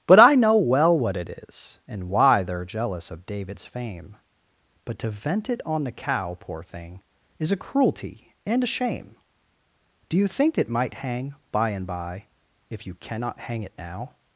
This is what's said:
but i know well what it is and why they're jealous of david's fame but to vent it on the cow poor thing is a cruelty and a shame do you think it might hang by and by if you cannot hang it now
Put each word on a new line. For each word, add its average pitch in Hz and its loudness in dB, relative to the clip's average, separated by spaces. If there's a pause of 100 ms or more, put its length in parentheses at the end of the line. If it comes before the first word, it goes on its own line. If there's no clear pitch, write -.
but 190 12
i 277 10
know 226 6
well 156 4
what 110 0
it 90 -4
is - -12
and 92 -6
why 113 4
they're 90 -4
jealous 101 -6
of 85 -14
david's 101 -8
fame 104 -10 (680)
but 110 -8
to 120 -4
vent 147 -4
it 240 -4
on 156 -2
the 127 -4
cow 98 -4
poor 80 -10
thing 87 -14 (380)
is 160 0
a 196 0
cruelty - -2 (120)
and 247 0
a 254 -2
shame - -4 (920)
do 170 2
you 202 4
think 302 2
it 139 0
might 117 -2
hang 131 -6 (160)
by 110 2
and 95 -4
by 90 -8 (440)
if - -10
you 90 -10
cannot 117 -8
hang 117 -6
it - -12
now 90 -10 (200)